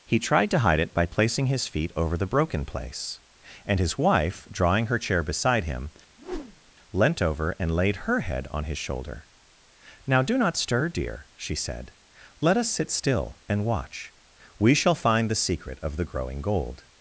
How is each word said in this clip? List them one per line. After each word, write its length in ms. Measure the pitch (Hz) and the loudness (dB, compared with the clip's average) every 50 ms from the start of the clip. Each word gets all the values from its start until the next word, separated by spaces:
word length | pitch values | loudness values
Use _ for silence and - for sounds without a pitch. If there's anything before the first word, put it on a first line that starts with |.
| _ | _
He 140 | - 120 113 | 0 0 0
tried 320 | - - 147 165 208 208 | 2 2 2 2 2 4
to 80 | - 160 | 2 4
hide 200 | 113 95 80 78 | 4 4 4 4
it 140 | 85 - - | 2 0 2
by 120 | 85 85 | 0 0
placing 420 | 87 - - 107 117 - - 139 | 2 2 2 2 2 2 0 0
his 200 | 127 135 123 - | 0 0 -2 -4
feet 240 | - - 78 80 82 - | -4 -4 -4 -4 -2 -2
over 220 | 80 82 78 85 | -2 0 0 0
the 80 | 85 98 | -2 -2
broken 400 | 92 - 139 160 160 - 78 71 | 0 2 2 2 2 -2 -4 -4
place; 540 | - - 80 71 67 - - - - - - _ _ _ _ - - - - - | -4 -6 -8 -8 -8 -10 -10 -10 -12 -12 -14 _ _ _ _ -20 -20 -20 -14 -2
and 140 | - 101 92 | 0 0 2
his 180 | 92 80 - | 2 0 0
wife, 500 | - 147 190 180 95 78 82 - - - - | 2 2 4 4 4 2 0 -2 -6 -16 -14
drawing 360 | - - 90 85 92 110 113 | -2 2 4 4 4 2 2
her 120 | 107 123 110 | 0 -2 -2
chair 240 | - - 98 87 | 0 0 0 0
beside 440 | 76 85 80 - - 131 123 113 87 | 0 0 -4 0 2 2 2 2 0
him, 240 | 80 67 62 67 76 - - - _ _ - 262 370 370 320 277 - - - _ - _ - - _ | -2 -4 -6 -6 -10 -12 -16 -20 _ _ -20 -10 -8 -8 -8 -8 -12 -20 -20 _ -20 _ -20 -18 _
leant 280 | - 92 107 147 170 - | 0 2 2 2 4 2
over 340 | 95 80 76 71 80 82 - - | 0 0 0 0 -2 -2 -2 -2
and 120 | 85 82 | 0 0
laid 380 | 82 85 92 101 104 - - - | 2 2 2 2 0 -2 -2 -2
her 120 | 240 254 | -2 -2
head 280 | - - 64 65 65 - | -2 -2 -4 -4 -6 -6
on 140 | - 76 73 | -6 -6 -4
his 140 | 78 73 - | -4 -6 -6
shoulder. 480 | - - 69 64 64 - 55 - - _ _ _ _ _ _ _ _ _ _ _ - - - - - | -6 -6 -6 -6 -6 -8 -12 -12 -14 _ _ _ _ _ _ _ _ _ _ _ -20 -20 -20 -12 -2
"Now 160 | - 131 131 | 2 2 2
do 160 | 131 147 240 269 | 4 2 2 2
not 180 | 233 175 - | 2 0 0
stir, 320 | - - - 120 120 147 170 | -2 -2 0 0 2 2 0
dear," 400 | 165 - 69 58 57 57 - - _ | -2 -2 -4 -4 -6 -10 -14 -20 _
she 180 | - - - 82 | -14 -8 -6 -6
said; 380 | - - - 60 58 64 - - _ _ _ _ - - - - - | -4 -4 -6 -8 -10 -12 -14 -18 _ _ _ _ -20 -20 -20 -10 0
"let 160 | 147 160 190 | 2 2 2
us 140 | - - - | 2 0 -2
sit 200 | - - 156 - | -2 -2 -2 -2
still 480 | - - - 139 131 95 64 55 - - _ - | -4 -2 0 0 0 0 -2 -4 -8 -16 _ -2
and 180 | 101 104 104 | 0 0 2
watch. 480 | 117 113 80 65 - - - - - _ _ _ _ _ - - - - - | 0 -2 -2 -4 -8 -12 -16 -16 -16 _ _ _ _ _ -20 -20 -20 -2 4
We 160 | 101 117 143 | 6 6 6
shall 200 | - - 185 165 | 6 4 2 2
find 360 | - - 117 110 113 113 107 | 4 2 2 4 4 2 0
the 60 | 110 | 0
secret 420 | - - - 90 - - - 65 - | -2 0 -2 -2 -4 -4 -12 -12 -6
of 140 | - 78 73 80 | -6 -6 -2 -2
the 80 | 87 | -4
growing 340 | - - 67 64 64 65 71 | -2 -2 -4 -4 -4 -6 -4
gold!" 440 | 76 98 107 90 67 60 64 - - - _ _ | -2 0 0 0 -2 -4 -8 -12 -18 -20 _ _